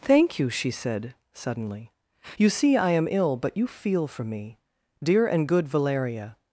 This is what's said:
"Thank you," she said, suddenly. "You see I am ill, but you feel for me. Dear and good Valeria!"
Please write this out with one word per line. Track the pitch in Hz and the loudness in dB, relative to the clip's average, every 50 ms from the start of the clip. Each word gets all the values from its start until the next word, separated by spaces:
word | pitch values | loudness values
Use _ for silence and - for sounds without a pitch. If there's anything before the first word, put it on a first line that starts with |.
"Thank | - - 269 294 330 330 - - | 4 6 6 6 6 4 2 -2
you," | 139 123 | -2 -2
she | - - - 131 | -2 -2 -4 -4
said, | - - - 127 113 104 107 127 - _ _ _ | -4 -4 -6 -4 -4 -4 -6 -10 -16 _ _ _
suddenly. | _ - - 127 120 117 110 107 101 104 113 - _ _ _ _ _ _ - - - | _ -8 -6 -6 -4 -4 -6 -6 -8 -10 -12 -18 _ _ _ _ _ _ -20 -20 0
"You | - 208 208 | 2 2 2
see | - - - 285 269 | 4 2 2 4 4
I | 233 185 180 | 4 2 2
am | 170 165 160 - | 2 2 0 0
ill, | - 196 185 156 131 | 0 0 0 0 0
but | 120 131 - - | -2 -4 -4 -4
you | 202 240 | -4 -6
feel | 240 - - - 208 190 175 156 | -6 -8 -6 -4 -2 0 0 -2
for | 139 - - 120 | -4 -6 -8 -6
me. | 110 110 104 104 113 117 _ _ _ _ _ _ _ _ _ 143 | -6 -6 -8 -10 -12 -16 _ _ _ _ _ _ _ _ _ 0
Dear | 156 185 214 233 | 2 2 2 2
and | - - 165 151 | 2 0 0 0
good | 139 175 180 165 | 2 0 0 0
Valeria!" | 135 160 151 143 139 139 135 131 123 117 110 104 107 110 _ _ _ | 0 -2 0 0 0 0 -2 -2 -4 -6 -8 -10 -12 -14 _ _ _